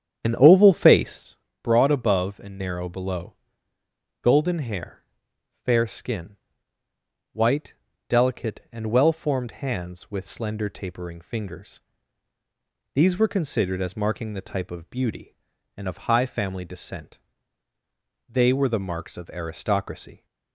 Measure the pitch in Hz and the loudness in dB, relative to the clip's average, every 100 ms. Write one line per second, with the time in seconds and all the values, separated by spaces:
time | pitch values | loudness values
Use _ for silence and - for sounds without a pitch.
0 | _ _ - 113 143 185 202 - 165 95 | _ _ -4 6 8 10 8 8 6 6
1 | - - - _ _ _ 117 117 139 143 | 4 -12 -20 _ _ _ 0 2 4 2
2 | 113 98 95 101 104 95 95 90 90 95 | 2 0 0 -6 -14 -8 -6 -4 -6 -6
3 | 92 90 85 _ _ _ _ _ _ _ | -4 -6 -8 _ _ _ _ _ _ _
4 | _ _ 123 143 151 175 120 98 - - | _ _ 4 4 2 -4 -4 -6 -8 -16
5 | _ _ _ _ _ _ - 120 117 - | _ _ _ _ _ _ 0 2 0 -6
6 | - 101 85 101 _ _ _ _ _ _ | -6 -6 -8 -18 _ _ _ _ _ _
7 | _ _ _ 107 113 147 - _ _ _ | _ _ _ 0 0 0 -6 _ _ _
8 | _ 120 127 - 113 - _ 117 110 120 | _ 2 2 0 -8 -8 _ -8 0 2
9 | 151 156 151 135 120 - 139 104 90 90 | 2 0 -4 -4 -4 -8 -6 -4 -6 -12
10 | - 101 - - 113 107 104 - 92 90 | -8 -8 -8 -6 -6 -2 -4 -4 -10 -8
11 | 87 85 - 113 101 85 104 - _ _ | -10 -10 -8 -8 -6 -10 -14 -20 _ _
12 | _ _ _ _ _ _ _ _ _ 135 | _ _ _ _ _ _ _ _ _ 2
13 | 180 180 220 196 156 - 92 92 92 - | 2 2 0 0 -2 -2 -2 -2 -4 -2
14 | 104 107 110 101 - 95 90 87 78 127 | -2 -2 -6 -8 -6 -6 -6 -10 -10 -4
15 | 127 76 - _ _ _ _ - 95 - | -4 -4 -16 _ _ _ _ -8 -8 -6
16 | - 120 127 - 98 92 87 90 - 87 | 0 0 0 -4 -6 -6 -10 -12 -10 -12
17 | 76 - _ _ _ _ _ _ _ _ | -12 -20 _ _ _ _ _ _ _ _
18 | _ _ _ 120 123 135 135 110 95 82 | _ _ _ 0 2 2 0 0 -2 -6
19 | - - 85 80 82 - - 98 - 92 | -8 -14 -12 -8 -8 -6 -2 -2 -2 -12
20 | - - _ _ _ | -14 -20 _ _ _